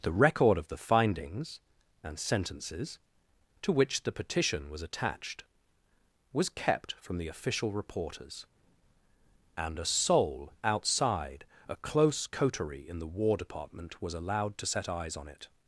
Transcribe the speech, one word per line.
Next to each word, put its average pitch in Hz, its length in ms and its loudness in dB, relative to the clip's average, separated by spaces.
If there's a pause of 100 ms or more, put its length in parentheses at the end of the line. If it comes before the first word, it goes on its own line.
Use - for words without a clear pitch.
The - 80 0
record 113 460 6
of 80 120 -6
the - 80 -6
findings 107 800 2 (440)
and 73 140 -8
sentences, - 800 -4 (640)
to - 100 2
which 135 300 4
the 117 100 -2
petition 73 600 -2
was 76 100 -8
attached, - 640 -6 (920)
was 156 160 2
kept - 440 -2
from - 260 -6
the 82 80 -4
official 113 440 -4
reporters, - 760 -8 (1080)
and 80 220 -4
a 87 80 -6
soul 78 680 4 (100)
outside 104 800 0 (240)
a - 60 -6
close - 500 2
coterie 73 640 -2
in 85 120 -8
the 80 80 -6
War 104 300 4
Department - 640 -10
was 85 120 -6
allowed 104 460 -2
to - 60 -10
set - 220 -2
eyes 85 300 -4
on 71 100 -10
it. - 220 -16 (180)